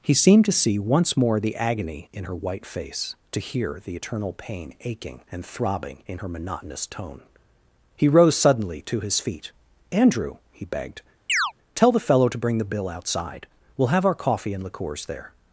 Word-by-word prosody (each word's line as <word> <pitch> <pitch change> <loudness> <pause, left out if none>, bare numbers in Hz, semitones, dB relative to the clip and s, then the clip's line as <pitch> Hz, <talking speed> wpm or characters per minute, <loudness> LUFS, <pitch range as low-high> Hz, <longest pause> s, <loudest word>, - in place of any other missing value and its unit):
He 145 - +3
seemed 195 +9 +9
to 200 - +2
see 110 - +3
once 140 - +2
more 115 -5 +3
the 110 0 -3
agony 105 -10 -4
in 100 - -10
her 90 0 -8
white 90 +2 -7
face, - - -7 0.2
to - - -3
hear 70 +5 -5
the 90 - -8
eternal 100 +2 -6
pain 85 -5 -12
aching 120 -2 -10
and 90 0 -10
throbbing - - -5
in 90 - -10
her 95 - -9
monotonous 85 0 -8
tone. - - -12 0.8
He 145 - +3
rose 165 0 +8
suddenly 110 - +3
to 115 -3 -4
his 105 -2 +1
feet. - - -8 0.4
"Andrew," 230 +5 +3
he - - -13
begged, - - -9 0.7
"tell 235 +2 +6
the 230 - +2
fellow 130 -9 +4
to 120 +1 -6
bring 120 -1 -1
the 110 - -2
bill 100 -2 -5
outside. 90 +1 -5 0.3
We'll 130 +2 +2
have 185 +1 +3
our 195 -2 +4
coffee 110 - -2
and 95 -1 -7
liqueurs 95 - -8
there." - - -11
110 Hz, 185 wpm, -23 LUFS, 95-140 Hz, 0.8 s, seemed